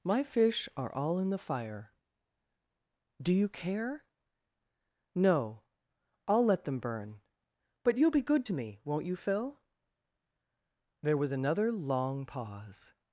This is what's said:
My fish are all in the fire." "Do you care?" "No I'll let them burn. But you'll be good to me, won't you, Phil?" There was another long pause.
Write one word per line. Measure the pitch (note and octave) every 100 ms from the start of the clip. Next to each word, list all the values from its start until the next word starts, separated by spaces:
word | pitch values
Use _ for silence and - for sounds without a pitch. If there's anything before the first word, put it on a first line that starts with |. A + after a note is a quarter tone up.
My | F3 A#3
fish | C#4+ A#3 A3+ - -
are | - B2+
all | - D3 F3+
in | F#3+
the | F#3+
fire." | - C3 A2 G#2+ A2 _ _ _ _ _ _ _ _ _ _ _ _ _
"Do | C#3+
you | F#3 G3+
care?" | - E3+ G3+ A#3 D4 _ _ _ _ _ _ _ _ _ _ _
"No | F3+ F#3+ D#3+ A2 A2 _ _ _ _ _ _ -
I'll | A3
let | A#3 F#3
them | - C3
burn. | A#2+ A2+ G#2 G#2+ _ _ _ _ _ _
But | B3 A#3
you'll | D#4+
be | D4
good | - D4
to | B3
me, | D#3 A2 G2+
won't | C#3+ D3+ F3
you, | F3+
Phil?" | - G3 C4 D4 _ _ _ _ _ _ _ _ _ _ _ _ _ _
There | D3 D3+
was | C#3+
another | C3+ C3+ E3+ A3+
long | A3 C#3 C3 C3 C#3 C3+
pause. | C3+ A2 G2+ G#2 F#2 - _ _